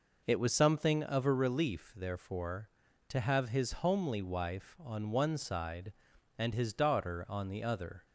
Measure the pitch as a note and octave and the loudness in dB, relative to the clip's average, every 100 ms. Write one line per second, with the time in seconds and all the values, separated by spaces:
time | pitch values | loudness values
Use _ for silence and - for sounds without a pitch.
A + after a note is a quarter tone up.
0 | _ _ - A2 A#2 - D3+ D#3 D#3+ D3+ | _ _ 0 2 2 6 6 6 2 2
1 | D3 C#3 C3+ C3 C3 C3 D#3+ E2 - G#2 | 2 2 4 4 2 2 0 -2 -10 -6
2 | F#2 F2+ - F#2 F2 F#2 G#2+ _ _ _ | -4 -4 -6 -6 -4 -6 -10 _ _ _
3 | _ C3+ A2+ C3+ B2 C3 B2 - F3 G3 | _ -2 2 0 2 -2 -2 0 0 2
4 | E3+ G#2+ F#2 F2+ F2 F#2+ - - D3 G#2+ | 0 -2 -2 -2 -2 -4 -10 -16 -8 -6
5 | G#2+ A#2 D3+ D#3 - F2+ E2 E2+ F#2+ - | 0 0 2 -2 -2 -4 -4 -6 -10 -16
6 | _ - _ - A#2 G#2+ A#2 - D3+ A#2+ | _ -20 _ -4 -2 0 -2 2 2 2
7 | F2+ F2 - G2+ G2 G2+ A2+ A2 F2 F2+ | 0 -6 -4 -4 -4 -4 -2 -2 -6 -10
8 | _ | _